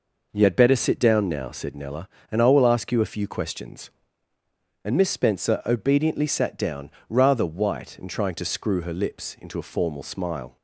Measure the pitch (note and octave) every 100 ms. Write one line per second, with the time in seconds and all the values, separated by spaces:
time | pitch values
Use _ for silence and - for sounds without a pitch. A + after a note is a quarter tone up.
0 | _ _ _ G#2 G2+ F2+ B2 C3 - A2+
1 | A#2 A2 G2 D2 B1 - D2 C#2 C#2 D2
2 | F#2 _ _ A2 A#2+ C#3+ B2 A#2 - A#2+
3 | G#2+ G#2 G2+ - D#2+ - A#1 G#1 - _
4 | _ _ _ _ _ _ _ _ G#2 C3+
5 | F#3+ - A#2 G2 - G#2+ - A#2+ C3+ C#3+
6 | D#3 D#3 D3 - B2+ - F#2 C#2+ C#2+ -
7 | _ A2+ C3+ B2 F2 E2 G#2 C#2+ - -
8 | F#2 - G2+ F2 - - A2 F#2+ E2+ E2+
9 | G2 - - - F2 F2 - G2+ E2+ C#2+
10 | - - F2+ D2+ B1 _